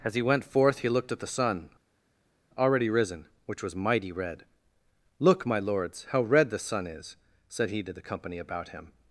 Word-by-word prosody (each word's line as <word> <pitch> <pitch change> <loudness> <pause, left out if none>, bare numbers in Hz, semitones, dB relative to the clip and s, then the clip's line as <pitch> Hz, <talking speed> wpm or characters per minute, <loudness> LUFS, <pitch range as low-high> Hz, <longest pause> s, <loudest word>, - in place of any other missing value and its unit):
As 110 +1 -3
he 120 - +2
went 130 +1 +3
forth 135 +1 +4
he 125 - 0
looked 125 +1 0
at - - -4
the - - -7
sun, 110 -10 -1 0.9
already 130 -2 +4
risen, 105 -8 0 0.2
which - - -8
was - - -6
mighty 100 -1 0
red. 90 -2 -7 0.7
'Look, 185 -7 +6
my 110 -3 +1
lords, 95 -4 -3
how 130 -2 +4
red 145 +4 +5
the 105 - -3
sun 100 -4 -4
is,' 80 -3 -13 0.3
said - - -2
he 105 +1 -3
to 95 -1 -10
the 95 - -17
company 85 0 -8
about 85 +1 -8
him. - - -16
110 Hz, 200 wpm, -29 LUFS, 90-125 Hz, 0.9 s, Look